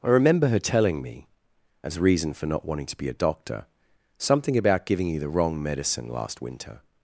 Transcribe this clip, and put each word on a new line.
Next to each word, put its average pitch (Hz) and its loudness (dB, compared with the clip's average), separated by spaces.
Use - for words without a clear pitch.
"I 120 0
remember 143 6
her 113 2
telling 98 0
me, 62 -14
as 80 -8
reason 82 4
for - -8
not 76 -4
wanting 73 -6
to - -12
be 71 -8
a 64 -6
doctor, 60 -4
something 143 0
about 101 2
giving 92 0
you 80 -2
the 73 -4
wrong 82 0
medicine 71 -4
last 58 -8
winter." 62 -12